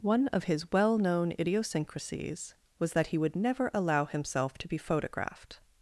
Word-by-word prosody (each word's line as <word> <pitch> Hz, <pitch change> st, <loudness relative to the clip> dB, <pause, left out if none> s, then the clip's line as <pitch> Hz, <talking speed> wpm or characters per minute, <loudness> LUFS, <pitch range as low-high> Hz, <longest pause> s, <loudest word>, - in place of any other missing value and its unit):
One 225 Hz, +6 st, +4 dB
of 195 Hz, -7 st, -1 dB
his 165 Hz, -1 st, -1 dB
well 210 Hz, +4 st, +5 dB
known 175 Hz, -4 st, +2 dB
idiosyncrasies 170 Hz, -2 st, -3 dB, 0.2 s
was 165 Hz, -1 st, -1 dB
that 160 Hz, -1 st, +2 dB
he 165 Hz, -, -1 dB
would 155 Hz, +1 st, 0 dB
never 250 Hz, +6 st, 0 dB
allow 155 Hz, -8 st, +3 dB
himself 135 Hz, -3 st, -2 dB
to 175 Hz, -, -8 dB
be 165 Hz, -2 st, -3 dB
photographed. 155 Hz, -1 st, -4 dB
170 Hz, 165 wpm, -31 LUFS, 155-205 Hz, 0.2 s, well